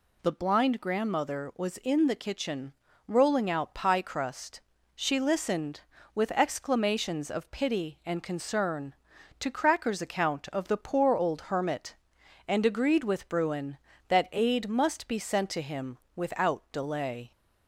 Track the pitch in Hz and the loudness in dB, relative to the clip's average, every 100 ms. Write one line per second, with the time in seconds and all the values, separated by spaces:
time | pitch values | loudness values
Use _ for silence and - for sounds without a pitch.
0 | _ _ 175 156 180 208 262 226 185 190 | _ _ -2 -2 0 4 2 0 -2 -2
1 | 220 165 147 143 143 - 180 - 254 294 | 0 -2 -2 -4 -6 -6 -6 -4 0 4
2 | 302 214 - 196 - 139 135 _ _ _ | 4 2 -4 -6 -6 -6 -8 _ _ _
3 | - 220 285 285 202 165 147 - 190 185 | 0 4 6 4 2 0 -2 -2 2 2
4 | 185 156 131 - - - _ _ _ - | 0 -4 -4 -6 -16 -18 _ _ _ -8
5 | - 269 269 320 - 175 147 147 _ - | -2 0 2 0 0 -2 -4 -8 _ -20
6 | - - 220 - 294 - - 247 208 214 | -8 -2 0 2 2 0 -2 2 2 0
7 | - 160 143 - - - 277 220 156 147 | -2 -4 -4 -8 -8 -4 -2 0 -4 -8
8 | - 170 - 175 - 214 190 156 139 - | -6 -6 -4 -8 -2 0 0 -2 -8 -14
9 | _ - - _ 269 - 302 - 240 196 | _ -20 -20 _ -8 2 2 4 0 -4
10 | 170 - 165 143 - 196 185 214 - 277 | -6 0 0 0 -4 -6 -2 -4 0 4
11 | 277 240 175 156 - 185 180 143 - - | 4 4 2 0 -2 0 0 -4 -8 -20
12 | _ _ - - - 202 220 214 269 311 | _ _ -20 -18 -2 2 2 2 2 2
13 | 233 190 - 170 160 147 139 143 _ - | 2 -2 -2 0 0 -2 -6 -10 _ -20
14 | _ 185 180 - 233 247 208 226 311 - | _ 2 4 0 2 0 0 0 0 -2
15 | - 220 - 202 196 175 143 143 131 123 | -6 -6 -2 -2 0 -6 -6 -6 -6 -12
16 | _ - 170 - 180 135 _ 151 143 147 | _ -8 -6 0 0 0 _ -6 -4 -2
17 | 139 120 120 _ _ _ | -4 -6 -12 _ _ _